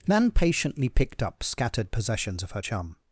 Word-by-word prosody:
Nan 215 +5 +6
patiently 150 -7 +2
picked - - -1
up - - -3
scattered 105 -5 -1
possessions 105 -4 -1
of 95 - -8
her 105 - -5
chum. 90 -4 -5
115 Hz, 175 wpm, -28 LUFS, -, -, Nan